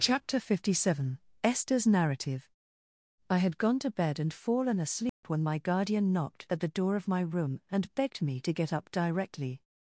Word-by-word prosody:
CHAPTER 260 +1 +4
fifty 200 -5 +1
seven 140 -7 +1 0.2
Esther's 245 +2 +3
Narrative 145 - +2 0.8
I 185 - +4
had 180 -3 +1
gone 230 +4 +3
to 270 -1 -1
bed 160 -7 -1
and 155 +1 0
fallen 240 +3 0
asleep 225 - -3
when 155 -1 0
my 155 0 0
guardian 195 +4 +1
knocked 165 -6 -3
at 180 -3 -1
the 175 - 0
door 190 +4 0
of 205 -2 -3
my 185 -1 +2
room 165 -6 -2
and 195 -1 -1
begged 270 -7 -1
me 135 -5 -1
to 170 - 0
get 165 -1 -2
up 155 -1 -3
directly. 170 -7 -2
180 Hz, 185 wpm, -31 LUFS, 155-210 Hz, 0.8 s, CHAPTER